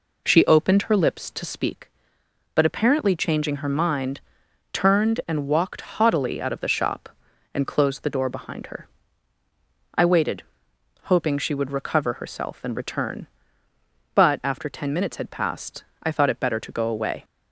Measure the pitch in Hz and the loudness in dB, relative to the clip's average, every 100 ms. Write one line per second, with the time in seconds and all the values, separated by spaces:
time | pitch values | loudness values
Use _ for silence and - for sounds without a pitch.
0 | _ _ - 165 - 156 - 196 - 214 | _ _ 4 4 8 6 6 2 2 2
1 | 156 - - - 165 - 127 - - _ | 2 0 -12 -10 -10 -4 -4 -4 -20 _
2 | _ _ _ _ _ - 156 - 226 302 | _ _ _ _ _ 0 0 2 2 2
3 | 202 175 - 156 151 143 143 139 170 143 | 0 -2 0 0 0 -2 -2 0 0 0
4 | 135 139 _ _ _ _ _ - 190 196 | -4 -8 _ _ _ _ _ 2 4 4
5 | 220 220 - 156 139 151 185 - - - | 2 0 -2 -2 2 0 0 -6 -14 2
6 | 226 170 131 - 131 - - - - - | 2 4 -2 -2 -4 -4 -4 -2 -2 -4
7 | - _ _ _ _ 135 135 - 143 139 | -14 _ _ _ _ -4 -2 2 0 0
8 | 147 135 131 127 - - - - - _ | -4 -2 -4 -4 -10 -12 -10 -14 -16 _
9 | _ _ _ _ _ _ _ _ _ - | _ _ _ _ _ _ _ _ _ 0
10 | 175 175 139 95 - _ _ _ _ _ | 4 4 2 -4 -10 _ _ _ _ _
11 | - 180 156 143 - 139 139 139 - 160 | 0 2 2 -2 -2 -2 -2 -4 0 0
12 | 135 120 - - - - 127 113 - - | 0 -4 -10 -6 -8 -6 -6 -6 -6 -4
13 | 123 - - _ _ _ _ _ _ _ | -4 -6 -12 _ _ _ _ _ _ _
14 | _ - 165 143 139 135 143 - 143 151 | _ 4 4 4 -2 -4 -6 -6 -4 -2
15 | 190 - 123 - 98 - - - _ _ | -4 -6 -10 -4 -4 -4 -12 -16 _ _
16 | 160 151 139 117 127 113 - 123 113 110 | -4 0 0 0 -2 -4 -4 -4 -2 -2
17 | 104 - _ _ _ | -4 -4 _ _ _